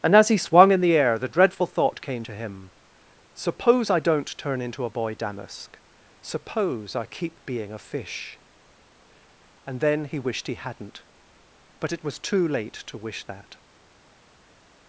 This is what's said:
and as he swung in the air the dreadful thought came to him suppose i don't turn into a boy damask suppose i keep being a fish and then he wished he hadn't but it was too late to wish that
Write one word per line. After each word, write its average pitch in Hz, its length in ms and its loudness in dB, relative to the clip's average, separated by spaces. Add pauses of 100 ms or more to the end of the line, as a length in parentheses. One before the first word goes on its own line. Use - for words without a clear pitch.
and 165 120 6
as 214 140 8
he 220 80 4
swung 180 340 8
in 190 100 4
the 175 140 4
air 123 240 4
the 123 80 -4
dreadful 180 400 4
thought - 340 0
came 123 220 -6
to 110 120 -10
him 101 360 -10 (640)
suppose 240 560 0
i 175 100 4
don't 151 380 0
turn 135 240 -4
into 123 220 -6
a 117 60 -4
boy 110 240 -4
damask 104 640 -10 (440)
suppose 143 720 -4
i 113 100 -4
keep - 400 -10
being 110 260 -6
a 110 60 -12
fish - 600 -10 (1300)
and 127 140 -8
then 151 260 2
he 143 160 -6
wished 123 280 -4
he 127 80 -4
hadn't - 460 -12 (760)
but 156 120 -4
it 165 120 -8
was 147 160 -6
too 185 280 0
late 123 380 -4
to - 120 -14
wish - 280 -10
that 98 320 -16 (1300)